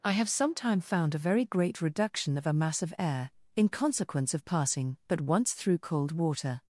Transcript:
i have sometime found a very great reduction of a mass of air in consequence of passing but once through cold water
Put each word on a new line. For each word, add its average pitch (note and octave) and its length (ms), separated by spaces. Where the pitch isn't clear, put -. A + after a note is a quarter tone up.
i G3+ 100
have G#3+ 160
sometime B3 520
found E3 320
a D#3 60
very F#3+ 260
great F3+ 340
reduction D#3+ 560
of C#3+ 120
a D3+ 60
mass D#3 280
of E3 160
air C#3 320
in G#3+ 140
consequence F#3+ 640
of D3+ 120
passing C3+ 520
but E3+ 140
once E3 320
through F3+ 240
cold D3 340
water D3+ 500